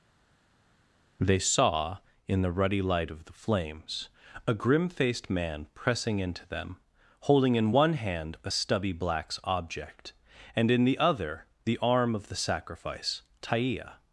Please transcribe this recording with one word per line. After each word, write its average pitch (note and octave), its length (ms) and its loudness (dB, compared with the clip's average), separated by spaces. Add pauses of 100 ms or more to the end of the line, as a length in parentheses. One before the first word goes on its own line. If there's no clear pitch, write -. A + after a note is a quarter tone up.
(1200)
They F#2+ 180 6
saw, F2 600 2 (280)
in G2 140 2
the F#2 100 2
ruddy F#2+ 300 2
light F2 300 0
of D#2+ 140 -14
the - 80 -20
flames, D#2+ 760 -4 (380)
a A#2+ 80 0
grim D3 340 2
faced B2 400 -2
man E2 460 -2
pressing A2+ 440 -2
into F2+ 280 -6
them, F2 320 -10 (420)
holding C3 360 4
in A2 180 2
one D#3 220 4
hand F2+ 520 -4
a F#2+ 60 -4
stubby G2 440 -2
blacks E2 520 -4
object, E2+ 680 -6 (440)
and A2+ 160 4
in B2 120 4
the C3 140 4
other G2+ 480 -2 (200)
the A2+ 140 0
arm A#2+ 360 2
of G2 120 -8
the G2 80 -10
sacrifice, - 880 -6 (200)
Taia. A#2 520 -4 (200)